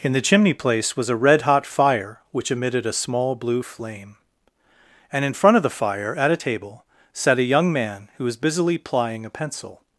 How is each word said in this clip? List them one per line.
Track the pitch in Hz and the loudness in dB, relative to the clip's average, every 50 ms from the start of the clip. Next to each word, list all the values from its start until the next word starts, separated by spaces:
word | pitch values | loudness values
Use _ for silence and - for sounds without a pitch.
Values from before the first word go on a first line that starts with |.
| - | -2
In | 139 131 | 0 0
the | 135 | 0
chimney | 120 - 196 202 208 190 147 | 2 4 4 4 6 4 2
place | - - 131 117 110 107 - - | 0 0 0 0 0 -2 -4 -4
was | 139 120 117 | -4 -2 -2
a | 123 | -2
red | 110 123 139 151 151 131 | 2 6 6 6 6 6
hot | 143 143 143 139 | 2 2 2 2
fire | - - - 139 139 131 110 95 101 113 _ _ _ | -2 0 2 4 4 4 0 -4 -8 -14 _ _ _
which | - 131 - - | -8 -6 -4 -2
emitted | 135 120 123 127 117 127 110 | -4 -2 -2 -2 -2 -2 -2
a | 113 101 | -2 -4
small | - - - 123 123 127 131 131 | -4 -6 -4 -2 -2 -2 -2 -4
blue | 113 123 120 120 123 | -4 -2 -2 -2 -2
flame; | 120 - - - 117 110 107 104 101 101 107 _ _ _ _ _ _ _ _ _ _ _ _ _ _ _ _ _ _ _ | -4 -6 -12 -14 -12 -12 -12 -14 -18 -20 -20 _ _ _ _ _ _ _ _ _ _ _ _ _ _ _ _ _ _ _
and | - 139 139 | -4 -4 -2
in | 139 131 | -4 -2
front | - - 202 233 | 4 4 6 6
of | 226 156 | 6 2
the | 123 - | 0 -2
fire, | - 113 104 98 101 104 107 - | -2 -2 -2 -2 -4 -6 -6 -2
at | 156 139 147 | 0 0 0
a | 170 | 0
table, | 165 - 135 117 101 101 101 110 - _ _ _ _ _ _ _ | 0 -2 -6 -6 -6 -8 -14 -18 -20 _ _ _ _ _ _ _
sat | - - 147 127 123 | 0 2 2 4 4
a | 127 123 135 | 2 2 4
young | 151 175 180 160 | 4 4 2 0
man | 135 113 107 101 98 104 - _ - | 0 -2 -4 -6 -12 -16 -20 _ -4
who | 127 | -4
was | 120 117 | -4 -4
busily | 113 - 160 151 175 170 175 175 | -2 -2 -2 0 0 0 0 -2
plying | 160 _ - - 127 117 113 113 110 110 | -2 _ -2 -2 0 0 -2 -4 -8 -10
a | 107 | -12
pencil. | - - 156 147 - - - 98 92 _ _ _ _ | -8 -8 -8 -8 -8 -12 -14 -16 -18 _ _ _ _